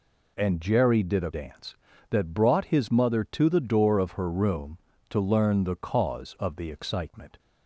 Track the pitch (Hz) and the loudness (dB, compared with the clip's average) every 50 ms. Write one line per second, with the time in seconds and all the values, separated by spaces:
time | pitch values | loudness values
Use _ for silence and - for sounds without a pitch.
0 | _ _ _ _ _ _ _ - 101 101 90 82 80 98 107 117 127 123 117 113 | _ _ _ _ _ _ _ -2 0 0 0 -2 -2 0 2 4 4 4 4 2
1 | 101 87 101 95 85 80 78 78 69 65 - - - - - _ _ _ - - | 2 0 -2 -2 -2 -4 -6 -8 -10 -12 -18 -18 -20 -20 -20 _ _ _ -20 -20
2 | _ _ - 107 92 80 82 107 110 117 143 190 190 - 160 151 117 - 120 120 | _ _ -2 -2 -2 -2 0 2 4 4 4 2 0 0 0 0 0 2 2 2
3 | 123 120 113 113 104 _ - - 147 160 165 175 135 101 117 107 107 107 107 101 | 2 2 0 -2 -2 _ 0 0 2 2 2 0 0 2 2 4 4 4 4 2
4 | 95 90 - - 92 87 85 90 104 104 87 73 71 71 80 - _ _ _ _ | 0 -2 -4 -6 -4 -4 0 0 0 0 0 -2 -6 -12 -14 -18 _ _ _ _
5 | _ _ - 110 98 95 107 110 107 104 104 101 95 92 90 _ - - - 127 | _ _ -2 -2 0 2 2 2 4 4 2 2 2 0 -2 _ -8 -4 -2 -2
6 | 101 73 62 - - - - _ 101 92 78 85 85 80 73 - - - - 92 | 0 -2 -4 -8 -12 -16 -10 _ -6 -6 -4 -6 -8 -10 -10 -10 -8 -6 -6 -6
7 | 82 78 _ 98 82 82 - _ _ _ _ _ _ | -6 -8 _ -18 -20 -20 -20 _ _ _ _ _ _